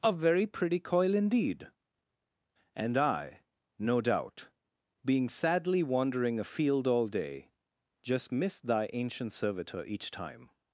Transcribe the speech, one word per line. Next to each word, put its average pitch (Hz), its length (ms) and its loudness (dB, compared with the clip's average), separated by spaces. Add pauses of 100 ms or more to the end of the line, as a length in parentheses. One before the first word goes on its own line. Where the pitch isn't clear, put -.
A 226 80 6
very 175 360 2
pretty 175 320 0
coil 185 340 2
indeed! 202 560 0 (1040)
and 120 220 -2
I, 98 440 -2 (360)
no 120 240 2
doubt, 107 480 -2 (560)
being 131 240 2
sadly 175 560 0
wandering 127 560 0
afield 139 480 0
all 120 200 4
day, 76 440 -6 (500)
just 123 300 -2
missed 151 340 -2
thy 110 280 0
ancient 120 400 -4
servitor 92 500 -4
each - 260 -8
time.' 82 420 -12 (220)